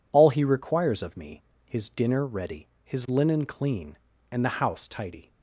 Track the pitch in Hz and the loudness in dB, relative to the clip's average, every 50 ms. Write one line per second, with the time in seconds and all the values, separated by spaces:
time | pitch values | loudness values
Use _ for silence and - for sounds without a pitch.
0 | _ _ - 143 156 151 120 147 143 135 139 131 - - 156 165 180 151 107 - | _ _ 6 8 8 8 6 4 2 2 2 0 0 -2 -2 0 2 0 0 -2
1 | - 87 - 87 76 76 78 - _ _ _ _ _ _ - 117 107 - _ - | -4 -8 -8 -12 -14 -14 -14 -18 _ _ _ _ _ _ -6 -6 -6 -6 _ -2
2 | 120 120 127 135 143 131 110 95 90 - 82 76 - _ _ _ _ _ - 131 | 0 0 2 0 -2 -4 -4 -6 -6 -6 -10 -12 -14 _ _ _ _ _ -6 -6
3 | 123 120 127 135 147 160 160 156 143 - - - 139 143 127 92 76 73 78 _ | -4 0 0 2 2 2 2 0 -2 -4 -6 -4 -4 -2 -2 -4 -6 -12 -18 _
4 | _ _ _ _ _ _ - 123 123 127 - - 139 117 - - - - - - | _ _ _ _ _ _ -2 -2 0 0 0 0 -2 -2 -2 -4 -10 -12 -8 -8
5 | 107 90 80 - - _ _ _ | -8 -10 -10 -14 -20 _ _ _